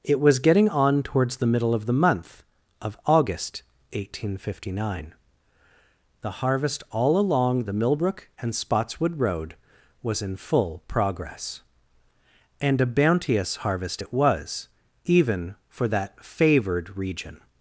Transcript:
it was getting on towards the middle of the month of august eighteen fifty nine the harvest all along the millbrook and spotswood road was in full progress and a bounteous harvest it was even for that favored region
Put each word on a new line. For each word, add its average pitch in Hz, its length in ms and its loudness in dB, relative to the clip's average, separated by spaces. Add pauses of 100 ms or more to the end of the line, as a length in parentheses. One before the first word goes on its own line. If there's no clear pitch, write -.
it 143 160 0
was 139 200 6
getting 170 280 6
on 139 360 2
towards 127 340 0
the 123 100 0
middle 117 280 2
of 107 100 -4
the 120 80 0
month 135 480 0 (400)
of 104 240 -8
august 139 560 0 (320)
eighteen 101 420 -6
fifty 95 400 -8
nine 95 380 -6 (1080)
the - 100 -6
harvest 135 600 -2
all 135 280 2
along 127 460 0
the 101 80 -6
millbrook 147 540 -2 (140)
and 117 140 -4
spotswood 147 640 -2
road 85 340 -2 (480)
was 110 220 -4
in 95 140 -6
full 90 500 0
progress - 760 -4 (1000)
and 139 180 2
a 131 60 4
bounteous 139 720 2
harvest 92 460 -4
it - 140 -12
was 123 560 0 (360)
even 107 500 2 (120)
for - 200 -4
that 101 360 -4
favored 98 720 0
region 92 440 -8 (220)